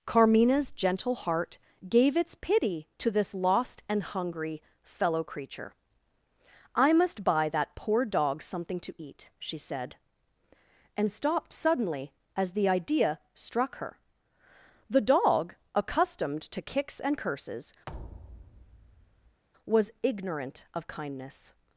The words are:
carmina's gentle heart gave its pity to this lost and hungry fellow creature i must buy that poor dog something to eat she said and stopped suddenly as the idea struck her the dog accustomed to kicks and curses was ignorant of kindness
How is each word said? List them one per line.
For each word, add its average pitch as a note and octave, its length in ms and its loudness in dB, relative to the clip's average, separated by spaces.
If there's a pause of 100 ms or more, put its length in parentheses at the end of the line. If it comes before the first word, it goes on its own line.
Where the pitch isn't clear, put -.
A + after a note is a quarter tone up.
carmina's A#3 640 6
gentle F#3+ 440 0
heart E3+ 420 -4 (300)
gave B3+ 280 6
its E4+ 200 0
pity G#3+ 520 0 (100)
to A3+ 140 0
this G3+ 220 0
lost F#3+ 540 0
and G#3 140 0
hungry E3 600 -6 (200)
fellow E3 420 -2
creature - 520 -10 (1000)
i C#4+ 180 6
must E4 300 2
buy D#3 260 4
that D3+ 240 -2
poor A3+ 320 0
dog D3+ 380 0
something F3+ 380 -6
to - 140 -10
eat - 440 -16
she - 180 -8
said B2+ 380 -8 (1000)
and G#3+ 160 2
stopped D#4 400 -2
suddenly F3+ 600 0 (240)
as F#3+ 160 0
the G3 180 2
idea F#3 500 0 (140)
struck - 420 -4
her - 240 -10 (880)
the A#3+ 140 4
dog G3 540 2 (200)
accustomed F3+ 680 0
to - 200 -8
kicks - 380 -4
and C#4+ 180 -2
curses C3+ 560 -6 (1900)
was G#3+ 260 2 (100)
ignorant F3+ 720 -4
of E3 140 -8
kindness C3+ 680 -8 (240)